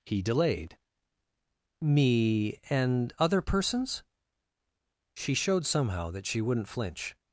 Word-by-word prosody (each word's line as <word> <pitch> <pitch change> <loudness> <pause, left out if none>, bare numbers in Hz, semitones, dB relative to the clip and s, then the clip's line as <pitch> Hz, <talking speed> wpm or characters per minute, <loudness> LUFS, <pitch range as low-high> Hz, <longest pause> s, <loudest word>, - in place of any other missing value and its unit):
He 105 -2 -2
delayed. 115 - 0 1.0
"Me 115 -8 +3
and 125 -3 +1
other 170 +4 +4
persons." 245 +9 -1 1.1
She 140 - -2
showed 185 +1 +2
somehow 95 - 0
that 95 +2 -8
she 115 - -1
wouldn't 115 -3 -1
flinch. 105 -10 -6
125 Hz, 105 wpm, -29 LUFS, 110-155 Hz, 1.1 s, other